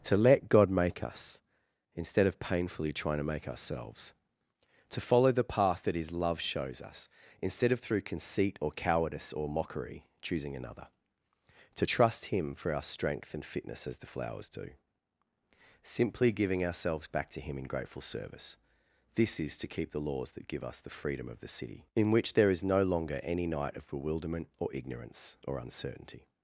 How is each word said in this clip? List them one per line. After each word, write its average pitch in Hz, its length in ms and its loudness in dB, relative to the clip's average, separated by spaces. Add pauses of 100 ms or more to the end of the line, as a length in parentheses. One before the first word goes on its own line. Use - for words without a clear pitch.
To 98 140 4
let 123 320 6
God 101 220 8
make 90 320 2
us, - 380 -8 (520)
instead 92 320 2
of 92 140 2
painfully 87 520 -2
trying 76 280 0
to 73 140 -2
make 73 140 -6
ourselves; - 640 -4 (760)
to - 100 -4
follow 127 320 6
the 123 220 0
path 92 300 2
that 87 120 0
his 82 160 -4
love 85 300 0
shows 67 400 -4
us, - 260 -12 (320)
instead 120 320 0
of 123 80 2
through 104 220 -2
conceit - 580 -2
or 76 120 -2
cowardice 82 600 0
or 76 160 -4
mockery 76 600 -6 (140)
choosing 71 340 -4
another; 62 320 -12 (880)
to - 100 0
trust - 420 4
Him 76 300 -2
for 80 180 -2
our 71 80 -2
strength - 520 -4
and 73 100 -8
fitness - 420 -8
as 64 120 -8
the - 80 -16
flowers 57 420 -8
do, 50 220 -10 (1120)
simply 120 500 2
giving 95 320 0
ourselves 85 420 0
back 73 260 -4
to 76 100 -8
Him 71 160 -6
in 67 80 -8
grateful 64 360 -8
service, - 540 -4 (600)
this 110 220 4
is 76 200 -4
to - 100 -6
keep 80 240 -6
the 76 140 -4
laws 67 260 -4
that - 160 -14
give 67 160 -6
us 62 160 -8
the - 160 -14
freedom 65 320 -4
of 58 140 -12
the 62 60 -10
city - 460 -6
in 107 160 4
which 113 240 4
there 104 160 8
is 92 140 2
no 95 200 4
longer 85 380 0
any 87 240 -2
night 73 300 -2
of - 140 -14
bewilderment 80 580 -4 (120)
or - 140 -2
ignorance 62 640 -8 (100)
or 67 140 -4
uncertainty. - 720 -10 (140)